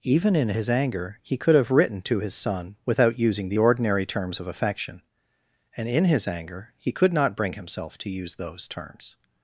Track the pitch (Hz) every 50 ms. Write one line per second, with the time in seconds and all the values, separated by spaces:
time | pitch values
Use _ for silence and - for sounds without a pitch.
0 | - 131 131 165 180 214 190 160 127 107 98 113 107 120 120 131 143 131 107 90
1 | 90 92 101 _ _ - 131 - - 165 156 143 120 - 131 139 - - 110 95
2 | - - 117 101 104 98 - - - 113 98 92 87 90 104 _ _ - 117 -
3 | 123 117 117 123 117 113 98 101 95 92 101 107 110 117 123 123 117 107 101 98
4 | 95 - - 107 92 90 87 - 87 90 87 - - 104 101 - - - - 87
5 | _ _ _ _ _ _ _ _ _ _ _ _ _ _ _ - 113 117 120 143
6 | 190 175 160 113 - 101 87 85 82 82 87 92 107 _ _ _ _ - - -
7 | 185 190 175 156 143 117 101 - 107 98 113 104 92 85 - - 82 78 - -
8 | - 104 95 95 90 85 - - 90 82 82 87 - - - 87 76 73 - -
9 | - - - _ _ _ _ _